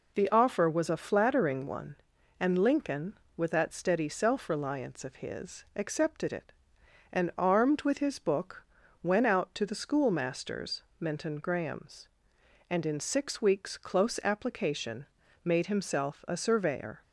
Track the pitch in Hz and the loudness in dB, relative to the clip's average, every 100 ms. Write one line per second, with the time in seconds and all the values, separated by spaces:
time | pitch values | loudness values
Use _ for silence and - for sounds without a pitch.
0 | _ - 196 220 254 - 165 160 165 160 | _ 0 4 6 4 4 2 2 0 -2
1 | - 202 226 277 160 131 139 - 147 147 | 2 2 4 4 2 0 -4 -8 -10 -18
2 | _ _ _ _ 180 180 214 294 - 143 | _ _ _ _ 0 4 4 4 0 -4
3 | 175 - _ - 165 165 165 - - 170 | -6 -12 _ -4 0 0 0 -2 -2 0
4 | 151 - 214 262 - 151 139 139 131 131 | -2 0 0 0 -2 -2 -2 -4 -8 -10
5 | 131 - - - 180 - - - 202 - | -14 -10 -10 -8 -10 -14 -12 -8 -6 0
6 | 311 - 160 92 - _ _ _ - - | 0 0 -4 -4 -10 _ _ _ -20 -20
7 | _ - 180 - 185 202 254 294 285 277 | _ -2 -2 0 4 4 4 2 0 0
8 | 285 - - 147 - - _ _ _ _ | -2 -2 -2 -2 -2 -16 _ _ _ _
9 | 165 190 247 185 - - 202 208 - 294 | 0 2 4 2 0 -4 -4 -4 0 2
10 | 269 165 127 135 - 113 - - _ _ | 4 2 -2 -6 -8 -8 -6 -10 _ _
11 | 165 151 165 147 180 175 156 127 - - | -6 -4 -6 -6 -2 -2 -2 -6 -12 -20
12 | - _ _ _ _ _ _ 180 156 151 | -20 _ _ _ _ _ _ -2 0 -4
13 | - 277 - - 208 196 - - - 185 | 0 -2 -2 0 2 2 -2 -12 -2 2
14 | 226 - 202 208 247 - 170 147 117 113 | 2 0 -2 -2 -4 -4 -4 -2 -6 -8
15 | 143 _ _ _ 170 170 170 208 - 147 | -12 _ _ _ 0 2 2 -2 0 -2
16 | 139 - - 175 - 226 175 135 107 - | -2 -6 -8 -4 0 2 2 -2 -8 -14
17 | _ | _